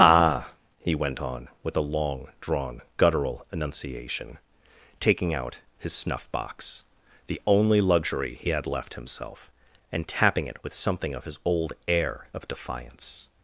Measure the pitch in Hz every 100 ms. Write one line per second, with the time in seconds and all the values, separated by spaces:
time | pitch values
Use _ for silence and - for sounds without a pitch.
0 | 82 82 82 65 - _ _ _ - 76
1 | 71 64 67 62 64 _ 80 82 73 78
2 | 73 67 65 _ - 76 67 58 - -
3 | 85 80 67 60 - 85 73 - 69 62
4 | 62 - 57 - _ _ _ _ _ _
5 | 113 98 87 73 62 - _ _ 85 -
6 | - 62 - - 53 - - - _ _
7 | _ _ - - - 101 107 107 95 87
8 | 80 69 67 60 - 78 71 69 - -
9 | 58 - 57 52 - _ _ _ _ 87
10 | 82 - 107 92 71 - - - - 92
11 | 78 67 - - 87 85 80 - - 85
12 | 73 53 - - - 67 - 62 60 -
13 | - - - _